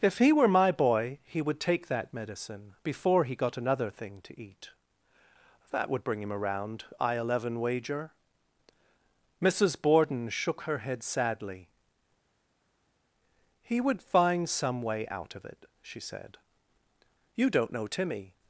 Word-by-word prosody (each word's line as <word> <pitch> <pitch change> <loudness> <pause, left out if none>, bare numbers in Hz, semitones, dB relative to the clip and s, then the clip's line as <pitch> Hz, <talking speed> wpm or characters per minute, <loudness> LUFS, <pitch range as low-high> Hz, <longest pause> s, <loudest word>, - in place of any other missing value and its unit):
If 195 -2 +3
he 265 +5 +8
were 290 -6 +7
my 190 -1 +6
boy 120 -2 +2
he 160 - -4
would 150 -1 -2
take 175 +1 0
that - - -4
medicine 105 -3 -10
before 180 +3 +3
he 130 0 -6
got 125 -1 -2
another 125 -3 -1
thing 100 -3 -13
to - - -16
eat. 100 -4 -16 1.0
That - - -2
would - - -2
bring 105 - -3
him 105 0 -6
around, 100 +2 -5 0.2
I 120 -1 +1
eleven 120 0 -2
wager." 125 +6 -3 1.3
Missus 190 0 +4
Borden 150 -6 +3
shook 160 +10 -2
her 155 -3 -3
head 125 0 -6
sadly." 105 -8 -3 1.9
He 235 +1 -1
would 270 0 0
find 175 -2 +3
some 125 -1 -1
way 110 -1 -3
out - - -9
of - - -15
it," - - -17 0.2
she - - -13
said." - - -11 1.0
You 255 +3 +4
don't 115 - +1
know 115 -3 -4
Timmy." 105 - -5
125 Hz, 145 wpm, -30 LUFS, 110-170 Hz, 1.9 s, he